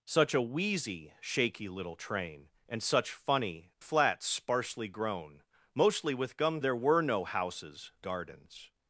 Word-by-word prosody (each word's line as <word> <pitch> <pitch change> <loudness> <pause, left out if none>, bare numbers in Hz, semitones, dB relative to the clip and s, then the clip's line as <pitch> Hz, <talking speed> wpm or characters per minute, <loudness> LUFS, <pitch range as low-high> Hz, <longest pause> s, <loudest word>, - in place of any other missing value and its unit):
Such 155 -2 +4
a - - +5
wheezy, 120 - -2
shaky 115 -5 0
little 90 -2 -8
train, 80 -9 -6 0.2
and - - -6
such - - +3
funny, 90 - -1
flats - - +3
sparsely 125 -2 -1
grown, 90 -8 -5 0.3
mostly 165 -9 +4
with 130 -1 -4
gum 160 0 +1
there 135 -3 +1
were 140 +8 +5
no 115 - +1
houses 90 -5 -5
gardens. - - -9
110 Hz, 135 wpm, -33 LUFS, 90-135 Hz, 0.3 s, a